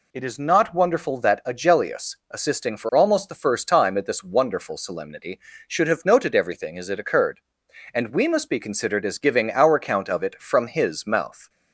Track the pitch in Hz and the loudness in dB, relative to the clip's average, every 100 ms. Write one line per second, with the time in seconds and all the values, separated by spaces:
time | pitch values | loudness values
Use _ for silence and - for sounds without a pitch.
0 | _ 131 127 127 147 190 220 170 180 165 | _ -10 -8 -6 2 2 2 0 0 0
1 | - 131 113 104 - 120 160 165 87 52 | -4 0 2 2 -2 0 4 4 2 -6
2 | - - _ 110 151 135 123 107 113 127 | -12 -14 _ -6 -4 -4 -6 -6 0 4
3 | 202 202 - 165 143 120 - 170 101 98 | 4 2 -2 -4 0 0 2 4 4 0
4 | 95 104 92 104 131 95 - 78 - 85 | -4 -8 0 0 0 -4 -8 -12 -10 -10
5 | 76 73 82 92 - - _ - 156 160 | -12 -12 -12 -14 -16 -20 _ -2 0 0
6 | 180 247 165 110 87 82 78 87 90 98 | 4 4 4 0 0 -6 -10 -10 -8 -8
7 | - 151 82 69 _ _ _ - - 117 | 0 0 0 -4 _ _ _ -20 -6 -6
8 | 120 151 311 320 - 123 110 101 107 104 | -2 -2 0 0 -2 -6 -4 -6 -2 -2
9 | 98 - 139 123 110 123 156 147 - 101 | -4 0 2 2 0 4 4 4 0 -2
10 | 98 90 95 - - 131 117 160 107 80 | -2 -4 -4 -8 0 0 0 -2 -2 -2
11 | 107 107 76 - - _ _ | -2 -2 -2 -12 -20 _ _